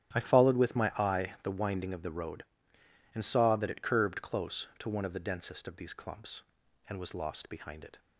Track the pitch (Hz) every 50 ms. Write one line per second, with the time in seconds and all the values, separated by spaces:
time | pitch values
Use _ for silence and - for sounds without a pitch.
0 | _ _ - 117 - - - 127 127 135 127 123 127 117 - 120 110 104 - -
1 | 104 98 95 92 95 92 - - - - 95 92 104 101 98 95 90 92 95 87
2 | 82 87 78 85 82 80 85 - - _ _ _ _ _ _ _ _ _ _ _
3 | _ _ _ 110 107 - - 127 117 113 110 107 107 87 - - - - 123 113
4 | 107 98 90 - - - - 104 87 80 - - - - _ _ - 110 107 104
5 | 98 92 87 92 87 101 92 87 - - - - - 95 85 - 85 85 - -
6 | - - - 107 110 - - - _ _ _ _ _ _ _ _ _ - 104 92
7 | 90 - - 90 78 76 - - - - 82 80 - 78 76 78 80 82 - -
8 | _ _ _